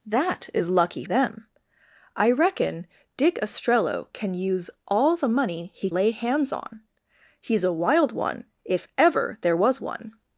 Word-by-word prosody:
"That 260 +12 -1
is 175 - 0
lucky 175 -1 +1
them. 230 -4 -1 0.7
I 215 +4 +4
reckon 255 - 0 0.3
Dick 325 +6 +2
Ostrello 235 +2 +1
can 200 -4 -5
use 185 0 -2 0.2
all 275 +12 +3
the 290 -6 -1
money 195 -8 -1
he 195 - -4
lay 195 +5 +3
hands 260 +6 -1
on. 220 -1 -8 0.6
He's 220 -5 0
a 180 - +2
wild 270 - +3
one, 240 +1 -4 0.2
if 180 -1 -2
ever 335 -9 +3
there 170 -1 +2
was 250 +9 +3
one." 225 -1 -9
225 Hz, 150 wpm, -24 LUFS, 185-265 Hz, 0.7 s, I